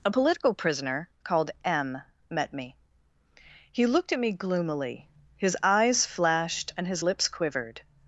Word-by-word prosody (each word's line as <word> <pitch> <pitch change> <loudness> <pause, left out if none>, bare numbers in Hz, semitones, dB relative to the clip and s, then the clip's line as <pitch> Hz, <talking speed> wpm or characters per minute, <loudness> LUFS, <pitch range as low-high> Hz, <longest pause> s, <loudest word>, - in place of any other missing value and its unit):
A 200 - +3
political 260 - +3
prisoner 145 -2 -2 0.2
called 160 -3 +1
M. 140 -6 -1 0.3
met 155 -3 -3
me; 130 -1 -10 1.0
he 240 -1 +3
looked 340 +8 +2
at 310 - +1
me 235 -2 +1
gloomily, 170 -8 -4 0.3
his 190 -3 +1
eyes 225 +6 +6
flashed 165 -1 0
and 175 0 -4
his 180 -3 -3
lips 180 +3 +2
quivered. 135 -9 -4
170 Hz, 140 wpm, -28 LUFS, 150-200 Hz, 1.0 s, eyes